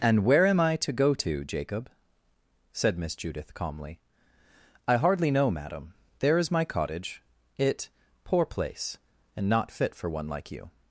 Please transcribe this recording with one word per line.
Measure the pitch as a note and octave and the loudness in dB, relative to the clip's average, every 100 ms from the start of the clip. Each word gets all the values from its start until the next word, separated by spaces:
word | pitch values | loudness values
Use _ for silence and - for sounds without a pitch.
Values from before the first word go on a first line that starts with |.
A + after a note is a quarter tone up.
"And | A#2 A2 | 4 4
where | G2+ D3 F#3+ | 6 6 6
am | F#3 | 4
I | E3 D#3+ | 2 0
to | - | -2
go | B2 C#3 | 2 2
to, | C#3 F2+ D2 | 2 -2 -4
Jacob?" | C#2+ D#2 C#2+ G#2 B2+ _ _ _ _ _ _ _ _ | -4 -6 -4 -6 -8 _ _ _ _ _ _ _ _
said | - A2+ F2 | -2 0 0
Miss | E2 | -6
Judith, | - E2+ D2 - | -6 -8 -8 -12
calmly. | - E2 D2 D2 E2+ _ _ _ _ _ _ _ _ - | -6 -6 -6 -12 -14 _ _ _ _ _ _ _ _ 0
"I | |
hardly | A#2+ E3 F#3 D#3+ | 2 2 2 2
know, | C#3 C3+ | 4 2
madam; | D#2+ D2 D2+ D#2+ _ _ _ | 0 -6 -10 -12 _ _ _
there | C#3 E3 | 2 2
is | E3 | 2
my | E3+ | 0
cottage; | E3 - D2+ E2 - - _ _ _ - | 0 -2 -2 -4 -8 -14 _ _ _ 0
it | C3+ - - _ _ _ | 0 0 -10 _ _ _
poor | - F3+ E3 | -2 0 0
place, | - D#2 - - - _ _ _ | -2 -4 -4 -10 -12 _ _ _
and | - G2 | -4 2
not | A2+ - | 2 0
fit | - C#3 | -2 -4
for | - F2 | -2 -6
one | D#2 D2+ | -4 -6
like | D2 - | -8 -8
you." | - G1+ _ _ | -14 -14 _ _